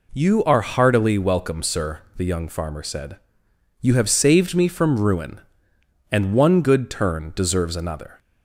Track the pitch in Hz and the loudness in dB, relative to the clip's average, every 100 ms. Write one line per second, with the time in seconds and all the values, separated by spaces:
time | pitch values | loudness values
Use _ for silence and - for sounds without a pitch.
0 | _ 131 170 220 156 127 - - 127 120 | _ -2 2 2 2 0 0 2 4 4
1 | 110 104 95 92 - 80 - 87 78 80 | 2 0 0 -2 -2 -8 -6 -6 -6 -10
2 | _ - 90 85 80 - 78 76 - 76 | _ -8 -4 -4 -6 -8 -8 -8 -10 -12
3 | 71 - _ _ _ _ _ _ 123 123 | -12 -16 _ _ _ _ _ _ 0 2
4 | 107 - 143 170 180 175 175 180 160 120 | 2 2 4 4 2 0 -2 0 0 2
5 | 104 87 73 - _ _ _ _ _ _ | 2 0 -4 -16 _ _ _ _ _ _
6 | _ 104 98 110 151 180 135 135 120 - | _ -2 0 2 4 4 4 2 0 -4
7 | 98 80 78 - 92 92 85 85 82 76 | -2 -2 -8 -4 -2 0 -2 -4 -8 -10
8 | - - _ _ | -14 -20 _ _